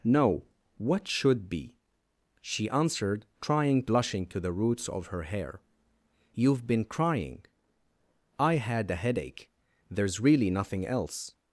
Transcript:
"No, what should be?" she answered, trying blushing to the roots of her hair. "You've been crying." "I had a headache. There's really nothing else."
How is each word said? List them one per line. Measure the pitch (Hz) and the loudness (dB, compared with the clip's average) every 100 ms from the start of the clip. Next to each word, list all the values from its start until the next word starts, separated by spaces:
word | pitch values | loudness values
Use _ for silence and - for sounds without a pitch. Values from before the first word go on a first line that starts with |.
"No, | 113 143 127 78 - _ _ - | 4 4 4 2 -6 _ _ -6
what | 113 190 - | -2 -2 -2
should | - 139 127 92 | 0 2 2 -2
be?" | 85 71 _ _ _ _ _ _ _ | -8 -10 _ _ _ _ _ _ _
she | - - 107 | -10 -4 0
answered, | 135 160 - 101 104 - _ | 2 0 0 -2 -4 -8 _
trying | - 151 143 135 127 | 0 2 4 2 4
blushing | 117 120 101 90 | 2 2 -4 -4
to | 101 | -4
the | 90 | -4
roots | 87 113 120 - | 0 0 0 -4
of | 95 85 | -8 -6
her | 90 | -8
hair. | 82 101 76 - _ _ _ _ _ _ _ | -6 -6 -6 -12 _ _ _ _ _ _ _
"You've | - 127 135 117 | 0 2 2 0
been | 117 | 0
crying." | 107 - 170 143 69 - - _ _ _ _ _ _ _ _ - | 0 -2 0 0 -4 -10 -20 _ _ _ _ _ _ _ _ 0
"I | 151 160 | 2 2
had | 110 117 98 | 0 -2 -2
a | 87 | -2
headache. | 113 120 67 - - _ _ _ _ | 0 -2 -6 -14 -20 _ _ _ _
There's | 95 101 92 | -2 -2 2
really | 127 151 98 | 4 4 4
nothing | 95 98 98 | 0 -2 -4
else." | 92 127 87 - - _ _ | -2 -4 -4 -8 -14 _ _